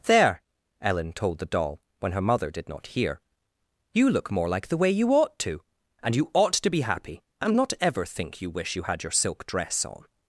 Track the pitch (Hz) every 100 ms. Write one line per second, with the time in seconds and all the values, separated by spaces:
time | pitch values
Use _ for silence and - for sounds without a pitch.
0 | - 226 143 90 _ _ _ _ 101 90
1 | 82 - 98 80 90 90 76 76 _ _
2 | 98 95 98 120 78 82 80 71 - 127
3 | 95 69 _ _ _ _ _ _ _ 220
4 | 262 131 - 95 85 92 - 165 185 196
5 | 233 277 311 _ - 78 _ _ _ _
6 | 113 117 - 170 196 180 202 165 113 87
7 | - 82 _ _ 202 226 262 - 180 107
8 | 85 - 82 - 90 85 82 90 85 85
9 | 78 - 98 - - 92 82 - - -
10 | - _